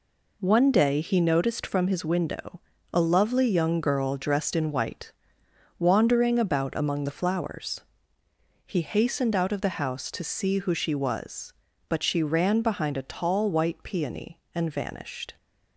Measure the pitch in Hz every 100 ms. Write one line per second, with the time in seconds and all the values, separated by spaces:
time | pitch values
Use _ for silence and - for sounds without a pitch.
0 | _ _ _ _ 185 220 269 240 143 147
1 | 160 185 165 165 233 233 - 190 185 185
2 | 156 175 165 - - - _ _ _ 180
3 | 170 180 214 247 254 185 160 170 151 139
4 | 135 139 - 147 - 165 156 143 113 -
5 | - _ _ _ _ _ _ _ 170 196
6 | 226 240 240 240 208 139 135 - 147 143
7 | 139 - 180 190 - - - - _ _
8 | _ _ _ _ _ _ _ 185 160 208
9 | 247 - 240 202 185 202 190 - 139 131
10 | - - 170 - 190 196 185 170 - 147
11 | 135 113 - - - _ _ _ _ 160
12 | - 170 151 160 185 220 226 196 151 139
13 | 131 - 175 196 214 160 170 - - 180
14 | 139 - - - _ 170 165 147 - -
15 | - - - - _ _ _